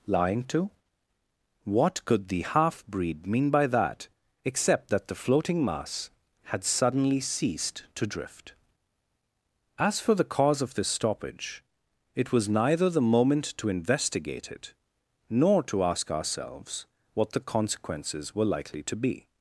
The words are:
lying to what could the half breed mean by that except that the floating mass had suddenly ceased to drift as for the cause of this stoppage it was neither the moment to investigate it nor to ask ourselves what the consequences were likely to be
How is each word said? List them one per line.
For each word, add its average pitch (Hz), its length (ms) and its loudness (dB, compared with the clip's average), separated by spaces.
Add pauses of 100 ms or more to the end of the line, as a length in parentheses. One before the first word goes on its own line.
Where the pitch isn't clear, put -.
lying 95 380 2
to 170 260 -2 (920)
what 120 420 2
could 101 240 2
the 92 120 0
half 160 480 0
breed 87 400 -4
mean 131 240 2
by 147 160 4
that 113 400 0 (380)
except - 440 0
that - 200 0
the 95 60 -4
floating 156 500 0
mass - 440 -6 (360)
had 98 180 -6
suddenly 135 560 2
ceased - 640 -4 (120)
to 120 100 -2
drift - 480 -10 (1300)
as 190 200 0
for - 140 4
the 180 120 4
cause 139 360 2
of 127 140 -4
this 101 140 -2
stoppage - 760 -4 (520)
it 127 160 -2
was 110 180 2
neither 151 420 2
the 165 100 2
moment 123 560 2
to 110 120 -2
investigate 87 840 -2
it - 240 -16 (560)
nor 160 320 4
to 98 200 0
ask 87 280 0
ourselves - 720 -6 (300)
what 110 180 0
the - 80 -2
consequences 78 960 -4
were 107 100 2
likely 76 380 -4
to - 120 -6
be 117 320 -4 (140)